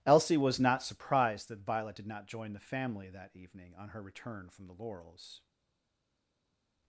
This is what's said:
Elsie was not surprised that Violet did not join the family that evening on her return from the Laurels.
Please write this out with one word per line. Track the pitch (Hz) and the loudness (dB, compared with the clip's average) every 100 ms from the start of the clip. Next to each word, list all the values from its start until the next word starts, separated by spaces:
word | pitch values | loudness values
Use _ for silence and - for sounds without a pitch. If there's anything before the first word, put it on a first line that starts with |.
Elsie | - 156 - 160 | 10 8 8 4
was | 135 127 | 4 4
not | 127 123 | 4 4
surprised | - - - 139 120 104 - | -2 -12 2 4 4 0 -10
that | 107 | -10
Violet | 101 113 107 | -4 -4 -4
did | 101 104 | -10 -10
not | 104 98 | -10 -10
join | 113 110 | -10 -10
the | 101 | -12
family | - 135 131 101 95 | -6 -2 -2 -4 -10
that | 95 95 | -14 -16
evening | 92 90 95 90 87 | -16 -18 -18 -18 -16
on | 101 | -12
her | 110 | -12
return | 98 - 123 107 87 | -14 -12 -12 -12 -14
from | - | -18
the | 92 | -18
Laurels. | 90 113 92 85 85 - - _ _ _ _ _ _ _ _ _ _ _ _ _ _ | -12 -12 -12 -16 -20 -20 -20 _ _ _ _ _ _ _ _ _ _ _ _ _ _